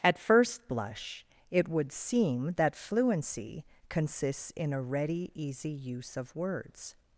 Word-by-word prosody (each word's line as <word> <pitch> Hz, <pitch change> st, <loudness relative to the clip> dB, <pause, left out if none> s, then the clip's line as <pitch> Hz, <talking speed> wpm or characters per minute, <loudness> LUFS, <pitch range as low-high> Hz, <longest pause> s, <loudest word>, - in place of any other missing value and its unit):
At 180 Hz, -1 st, +7 dB
first 235 Hz, +2 st, +6 dB
blush -, -, -6 dB, 0.2 s
it 180 Hz, 0 st, +4 dB
would 155 Hz, -5 st, 0 dB
seem 165 Hz, -, +1 dB
that 160 Hz, -4 st, +3 dB
fluency 205 Hz, -, 0 dB, 0.2 s
consists 145 Hz, -4 st, -2 dB
in 155 Hz, -4 st, -3 dB
a 135 Hz, -, -1 dB
ready, 150 Hz, +7 st, -2 dB
easy 150 Hz, 0 st, -6 dB
use 125 Hz, -3 st, -8 dB
of 130 Hz, +3 st, -8 dB
words. 180 Hz, +1 st, -6 dB
160 Hz, 135 wpm, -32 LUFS, 140-180 Hz, 0.2 s, At